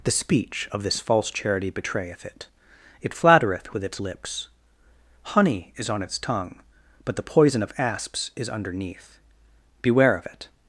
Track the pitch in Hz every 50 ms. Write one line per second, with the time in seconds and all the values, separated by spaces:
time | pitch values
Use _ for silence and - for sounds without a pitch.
0 | - 127 - - - - 180 120 92 - - - - - - 104 101 95 - -
1 | - - 113 110 104 - - - - 107 101 95 98 95 - 101 - - - 107
2 | 90 87 85 - - 104 _ _ - _ _ _ _ _ - _ - - - _
3 | - - - - - 165 165 156 - 101 90 - - - - 110 95 95 - -
4 | 101 92 87 - - - - - - _ _ _ _ _ _ _ _ _ _ _
5 | _ _ _ _ _ - - 208 202 170 117 90 82 - _ - 113 113 107 101
6 | 92 90 - - - - 120 101 90 87 - - _ _ _ _ _ _ _ _
7 | - - 107 - - - - 165 151 147 123 113 104 - - - 135 120 104 -
8 | - - - - - - _ - - 120 - - 98 98 90 95 98 90 - -
9 | - - _ _ _ _ _ _ _ _ _ _ _ _ _ _ - 123 117 131
10 | 135 127 104 87 - - - _ - - _ _ _